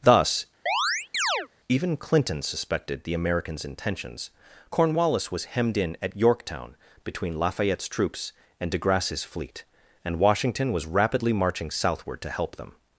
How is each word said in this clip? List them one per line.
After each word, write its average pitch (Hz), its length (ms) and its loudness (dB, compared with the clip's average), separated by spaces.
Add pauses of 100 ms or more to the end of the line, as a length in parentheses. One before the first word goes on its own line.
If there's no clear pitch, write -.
Thus, 113 440 4 (1200)
even 147 280 2
Clinton 92 460 2
suspected - 600 -4
the 82 120 -2
Americans' 85 500 0
intentions, 71 640 -8 (420)
Cornwallis 160 600 2
was 87 140 -4
hemmed 117 320 0
in 87 260 0
at 95 140 -6
Yorktown 87 580 0 (300)
between 85 340 -4
Lafayette's 90 480 0
troops - 460 -2 (260)
and 87 120 -4
De 90 80 -2
Grasse's 92 440 0
fleet, - 420 -10 (380)
and 85 160 -2
Washington 107 540 4
was 80 140 -2
rapidly 107 460 2
marching 90 360 0
southward 80 540 -2
to 71 80 -6
help - 260 -4
them. - 180 -14 (240)